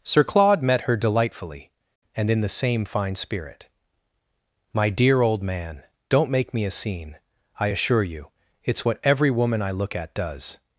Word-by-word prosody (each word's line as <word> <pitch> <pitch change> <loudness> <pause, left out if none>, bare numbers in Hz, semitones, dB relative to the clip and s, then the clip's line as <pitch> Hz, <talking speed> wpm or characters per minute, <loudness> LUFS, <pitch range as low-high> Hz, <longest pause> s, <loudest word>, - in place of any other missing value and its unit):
Sir 150 - +4
Claude 200 -4 +4
met 130 -1 +2
her 120 -2 0
delightfully 105 -10 -3 0.4
and 110 0 -1
in 110 -1 +1
the 105 - -2
same 120 -1 +3
fine 95 -1 -4
spirit. - - -3 1.1
"My 105 -1 +1
dear 125 +6 +3
old 110 -4 +1
man, 85 -6 -7 0.3
don't 135 +1 +3
make 130 -1 -1
me 110 -3 -2
a 100 - -3
scene 85 -8 -1 0.4
I 105 - 0
assure 105 +2 +1
you 80 -5 -10 0.4
it's - - +1
what 115 -2 -1
every 140 0 +3
woman 120 -2 0
I 95 -1 -4
look 100 +1 -5
at 80 -2 -8
does. - - -4
110 Hz, 170 wpm, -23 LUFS, 95-125 Hz, 1.1 s, Sir